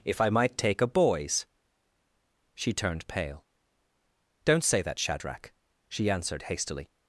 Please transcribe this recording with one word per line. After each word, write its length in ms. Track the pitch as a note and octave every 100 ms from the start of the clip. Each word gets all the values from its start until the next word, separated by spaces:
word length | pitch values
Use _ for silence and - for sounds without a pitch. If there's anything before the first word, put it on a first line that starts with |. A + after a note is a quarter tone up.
'If 160 | - G#2
I 80 | A2
might 280 | A2+ B2 -
take 240 | G#2+ G2
a 60 | B2
boys.' 580 | F#3 D#3+ E2 D2 - - _ _ _ _ _ _ _ _ _ _
She 200 | - -
turned 340 | G#2 F#2+ E2 -
pale. 380 | G2 D2+ D2 _ _ _ _ _ _ _ _ _ _ -
'Don't 180 | D#3+
say 180 | - G#2+
that, 180 | E2 -
Shadrach,' 540 | - D2+ C#2 - - _ _ _ _
she 220 | - G#2
answered 340 | F#2 - D2+
hastily. 460 | - F2+ - C#2+ C#2 _